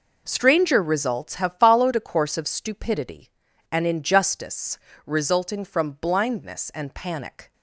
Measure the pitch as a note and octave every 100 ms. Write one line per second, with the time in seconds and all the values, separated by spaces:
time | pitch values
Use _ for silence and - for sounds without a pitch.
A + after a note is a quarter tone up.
0 | _ _ - - B3+ D#4+ F#4 B3 D#3+ D#3
1 | C3+ B2 - - F3+ _ A3+ A#3 B3+ A#3+
2 | - E3 D3+ - D3+ - G#3+ G#3 - G3+
3 | B2+ D2+ - _ _ _ _ E3 E3+ E3
4 | C#3+ G3 F#3 - - - - - _ -
5 | - D3+ C#3+ F3+ F3+ G3+ G3 E3+ D3+ C#3
6 | E3+ F#3 A#3 A3+ A2 F2+ - - C#3+ -
7 | F#3 D#3+ B2 - - _